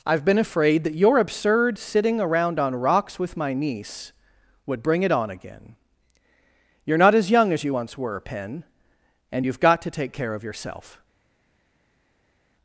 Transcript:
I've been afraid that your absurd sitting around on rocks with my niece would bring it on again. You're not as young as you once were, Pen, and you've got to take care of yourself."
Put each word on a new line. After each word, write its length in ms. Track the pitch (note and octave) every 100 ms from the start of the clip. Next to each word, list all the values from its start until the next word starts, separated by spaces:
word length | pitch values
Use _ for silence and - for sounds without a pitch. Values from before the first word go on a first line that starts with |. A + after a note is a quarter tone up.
I've 200 | - D#3
been 140 | D3+ G3+
afraid 440 | A3 E3+ D3+ D#3
that 120 | D#3
your 240 | D#3 G3+ C4+
absurd 580 | F#3+ - G#3 A3 A#3+ G#3
sitting 420 | - G#3+ G#3+ A3+
around 400 | F3 E3 E3+ D#3+
on 140 | C#3
rocks 460 | B2+ B2+ F3+ G3 -
with 180 | F3+ -
my 160 | C#3+
niece 600 | C3 D3+ A2 - - - _ _ _ _ _
would 160 | - B2
bring 220 | D3+ E3+
it 80 | F#3+
on 180 | C#3+ A2
again. 460 | F#2 G2 G#2 - A#2 _ _ _ _ _ _ _ _ _ _
You're 120 | - D#3
not 160 | F#3+
as 160 | A3 F3+
young 220 | A#3 G#3+
as 120 | D#3
you 120 | C#3+
once 260 | C3 A#2 -
were, 220 | B2 G2+
Pen, 440 | - G#2+ G2 D3+ - _ _ _ _ _ _
and 120 | B2+
you've 180 | C3 B2
got 200 | E3 E3+
to 80 | E3+
take 220 | - B2+
care 220 | - A#2+
of 100 | G#2+
yourself." 560 | A2 - - - - - _ _ _ _ _ _ _ _ _ _ _ _ _ _ _ _